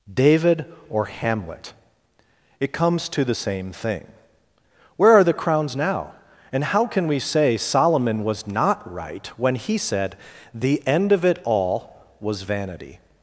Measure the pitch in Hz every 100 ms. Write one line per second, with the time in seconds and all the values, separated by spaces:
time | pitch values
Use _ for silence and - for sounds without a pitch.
0 | - 98 139 160 170 160 135 - - 107
1 | 104 - 117 110 82 82 - - _ _
2 | _ _ _ _ _ _ 139 - 170 170
3 | - - 123 113 - 98 92 90 113 95
4 | - - _ _ _ _ _ _ _ -
5 | 208 220 170 - - 156 151 127 165 147
6 | 73 - _ _ - 131 147 202 233 202
7 | 165 143 - 156 143 113 - 135 160 156
8 | 123 110 107 107 - 104 165 202 - 87
9 | 78 90 - - 127 123 - 214 - 101
10 | 98 - - - - 117 131 143 - 151
11 | 202 196 180 165 117 107 92 107 - -
12 | - _ 104 101 92 101 98 85 69 -
13 | _ _